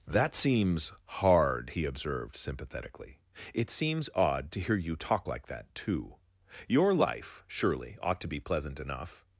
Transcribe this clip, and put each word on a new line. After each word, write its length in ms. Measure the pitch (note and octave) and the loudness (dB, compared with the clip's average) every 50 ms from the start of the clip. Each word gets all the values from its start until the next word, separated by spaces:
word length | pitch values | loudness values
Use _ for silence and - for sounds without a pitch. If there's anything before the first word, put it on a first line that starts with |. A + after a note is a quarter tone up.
| _ | _
"That 300 | - D2+ G#2 C3+ D#3 - | 0 2 2 2 4 2
seems 560 | - - C#3+ B2+ A2+ G2+ F#2 F2 D#2+ - - - - _ | 4 4 6 6 4 4 4 2 2 0 -4 -6 -12 _
hard," 640 | - - - G2 F#2+ F2+ E2+ D2+ C#2 B1+ A#1+ A#1+ A#1 | -14 -6 2 6 6 8 8 6 4 0 -4 -6 -6
he 160 | - F2+ D#2 | -4 -4 -4
observed 500 | C#2+ C2 C2 - D2+ C#2 B1 A#1 A1+ - | -4 -4 -6 -6 -4 -4 -4 -6 -8 -8
sympathetically. 840 | - - D2 C#2 C2 - - - C2 - - - - - - - _ _ _ _ - - - - | -8 -6 -6 -6 -8 -10 -10 -10 -10 -10 -12 -14 -16 -18 -18 -18 _ _ _ _ -18 -18 -6 -4
"It 160 | A#2 A#2 - | -4 0 2
seems 400 | - - D#3 D#3 D#3+ D#3+ C#3+ - - | 2 2 2 2 0 -2 -4 -2 2
odd 360 | F#2+ F#2 D2+ C#2 C2+ C#2 - | 2 2 2 2 -2 -6 -6
to 80 | - G2+ | -6 -6
hear 140 | F2+ - A2 | 0 0 0
you 220 | G2 E2 E2+ D#2+ | 0 0 -4 -6
talk 320 | - - - A2 G2+ - | -6 0 0 0 0 0
like 200 | - B1 A#1+ - | -6 -8 -8 -8
that, 280 | - C#2 A1+ G#1+ _ _ | -12 -12 -12 -12 _ _
too. 420 | - - A2 F#2+ C2+ G#1 G1+ - _ _ _ _ _ _ _ - - - - | -8 -4 -2 -2 -2 -4 -8 -16 _ _ _ _ _ _ _ -20 -20 -4 0
Your 260 | A#2+ C#3 F3+ G3+ F#3+ | 2 4 4 4 4
life, 500 | D#3+ G#2+ B1 A#1 A1+ - - - - - | 4 2 2 0 -8 -12 -16 -18 -20 -16
surely, 520 | _ - - - F#2+ D2 B1+ B1 A#1 - - | _ -4 0 2 2 0 0 -6 -12 -12 -6
ought 200 | - F2 F#2 - | -2 -2 -2 -2
to 60 | - D#2+ | -4 -6
be 120 | D#2 C#2+ | -6 -8
pleasant 400 | - - F2+ D2+ D2 D2 C#2 C#2+ | -2 -2 -2 -2 -2 -4 -8 -8
enough." 460 | C#2+ C#2 C#2 B1 C2+ - - - _ _ _ | -8 -8 -8 -8 -10 -12 -14 -20 _ _ _